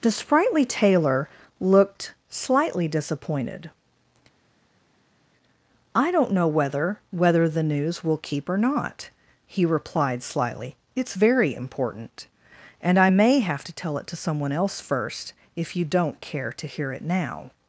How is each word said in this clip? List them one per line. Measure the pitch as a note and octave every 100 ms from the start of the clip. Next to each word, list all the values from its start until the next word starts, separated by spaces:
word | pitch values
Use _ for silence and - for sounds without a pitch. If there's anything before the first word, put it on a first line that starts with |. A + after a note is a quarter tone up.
The | A3+
sprightly | G#3 - D4+ A#4 D#4
tailor | B3 - G3+ F#3 D3+ C3 D3+ - - _
looked | F#3 F#3+ G3 _ - - _
slightly | - - C4 D#4+ - E3
disappointed. | D3+ - D3 - D3 A#2+ - D#3 _ _ _ _ _ _ _ _ _ _ _ _ _ _ _ _ _ _ _ _ _ _
"I | G#3+ D4+
don't | F4+ B3+
know | F#3+ E3
whether | D3+ C#3 C#3+ E3+ G#3 _
whether | F3 F3 E3 E3
the | D#3
news | D#3 D3 D3+ E3
will | E3 D#3
keep | - C#3+ C#3
or | F#3+
not," | A#3+ D4 - - - _ _ _ _
he | -
replied | E3+ D#3+ - E3 C#3 B2
slyly. | - D3+ A#2+ - B2+ - _ -
"It's | B3+
very | F#3+ G#3+ C4 E3+
important. | A#2 B2 - B2 A2 A#2 - - _ _ - - _
And | E3+ F#3
I | F#3+
may | F#3+ A3+ C#4
have | F#3 C#3+
to | -
tell | - E3+ C#3+
it | -
to | E3
someone | - D3 C#3+
else | D3 F#3+ -
first | - C3 A2+ - - _ _ -
if | E3
you | F3 E3
don't | F3+ E3 -
care | - D3 A#2+
to | - C#3
hear | - C#3
it | B2+
now." | D#3 F#3 C#3+ D2+ C3 _